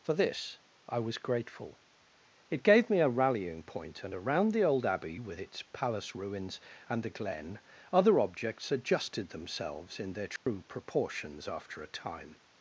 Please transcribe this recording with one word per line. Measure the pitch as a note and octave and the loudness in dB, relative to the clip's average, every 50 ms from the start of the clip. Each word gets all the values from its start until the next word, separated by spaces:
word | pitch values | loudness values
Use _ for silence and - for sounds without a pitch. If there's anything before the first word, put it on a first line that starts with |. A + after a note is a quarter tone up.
| _ | _
For | - D#3 | 0 2
this | E3+ F#3 - - - - - - - _ _ _ _ _ - | 2 2 2 0 -4 -8 -10 -12 -16 _ _ _ _ _ -4
I | - | -2
was | A#2+ A2 A2+ A2+ - | -2 -2 -2 -4 -4
grateful. | - - B2 A#2+ A#2+ - - - - - - _ _ _ _ _ _ _ _ _ _ _ _ _ _ _ | -2 0 0 0 0 -4 -10 -12 -14 -14 -14 _ _ _ _ _ _ _ _ _ _ _ _ _ _ _
It | E3 - - | -4 2 8
gave | G#3 G#3 A#3 A#3 - | 8 10 10 8 6
me | G#3+ F3+ | 4 6
a | D#3+ C3+ | 6 6
rallying | A#2 B2 C3 C3+ B2+ G#2+ F#2 F2 D#2+ D#2+ E2 | 6 6 4 4 4 2 -2 -4 -6 -8 -10
point, | - - - D#2+ D#2+ D#2+ - - | -8 -10 -8 -8 -8 -10 -10 -10
and | F#2 G2 | -8 -8
around | F#2 F#2 A#2+ C#3+ E3+ G3+ A3 G#3 | -4 -2 0 2 4 4 4 4
the | A3+ G3 | 4 4
old | D#3+ C#3 C3 B2 | 4 4 4 2
Abbey, | G#2 F#2+ F2+ - D#2+ E2 G#2 | 0 0 0 -2 -6 -8 -8
with | B2 G2+ E2+ F2 | -8 -8 -8 -8
its | G2 - - - - _ | -10 -10 -10 -14 -14 _
Palace | - - C3+ B2 A2+ G2+ - - - | -6 -4 -2 -2 -2 -2 -6 -8 -8
ruins | A#2 G2 G2+ G2+ G2 F#2+ F#2 - - - - - - - - | -8 -6 -6 -6 -6 -6 -8 -10 -12 -14 -18 -20 -20 -6 -4
and | A#2+ A#2 | -4 -4
the | A2 A2 | -4 -6
Glen, | - - A2+ G2 E2 D#2 D2+ E2 G2+ - _ - - - - - | -8 -6 -4 -4 -4 -6 -8 -10 -12 -12 _ -20 -20 -20 -10 2
other | - F3+ F#3+ A3 G3+ C#3 | 4 6 6 8 6 6
objects | G#2+ F#2 F2+ - - A2+ G#2+ - - - | 4 2 -2 -4 -4 -4 -4 -6 -4 -4
adjusted | C#3+ C3+ C3 - F#3 D#3 - - - A#2+ G2 E2 | -4 -2 2 0 0 0 0 -6 -6 -8 -8 -6
themselves | - E2 D#2+ - - - F2+ D2+ D2 D2+ E2+ G2 - - | -10 -12 -10 -10 -8 -6 -6 -6 -6 -8 -10 -12 -10 -8
in | G#2+ F#2+ F2+ | -8 -6 -6
their | G#2 G2+ | -6 -6
true | F#2 - - _ C3 G#2+ F#2+ - - | -8 -8 -4 _ -4 -4 -4 -8 -10
proportions | - B2+ - - - D3+ A2 - - - - D#2+ D2 D2+ - G2 | -12 -12 -10 -2 0 0 0 0 -4 -8 -8 -10 -12 -10 -8 -6
after | F2 D#2+ - - - E2 | -6 -8 -8 -10 -12 -12
a | D#2 - | -12 -12
time. | - - - G2+ E2+ D#2 D#2 D2+ D#2 - _ _ _ _ | -12 -10 -8 -8 -10 -10 -14 -16 -20 -20 _ _ _ _